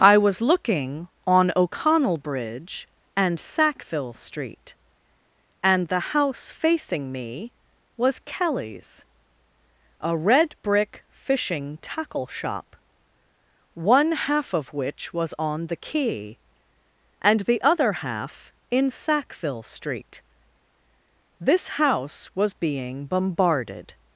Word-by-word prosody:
I 205 +2 +11
was 205 -1 +4
looking 175 - +1 0.2
on 185 0 +6
O'Connell 185 - +3
Bridge 135 - -6 0.3
and 180 -4 +2
Sackville 165 - 0
Street, - - -7 0.9
and 185 -2 +4
the 180 -1 0
house 285 -4 +1
facing 315 - 0
me 130 - -8 0.4
was 255 +2 +3
Kelly's 295 - -4 0.9
a 165 +1 -1
red 265 - +4
brick 205 0 +1
fishing 160 - -2
tackle 315 - -5
shop, - - -6 1.0
one 255 - +5
half 295 - 0
of 150 -4 -3
which 140 -1 -5
was 165 -2 -2
on 155 +1 -3
the 170 0 -4
Quay 215 - -3 0.8
and 210 +2 +5
the 240 +3 +1
other 345 - +3
half - - -7 0.2
in 265 +2 +3
Sackville 250 - -2
Street. - - -8 1.2
This 320 - +2
house 260 - +1
was 200 +1 +1
being 140 -3 -4
bombarded. 180 - 0
185 Hz, 105 wpm, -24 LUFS, -, 1.2 s, I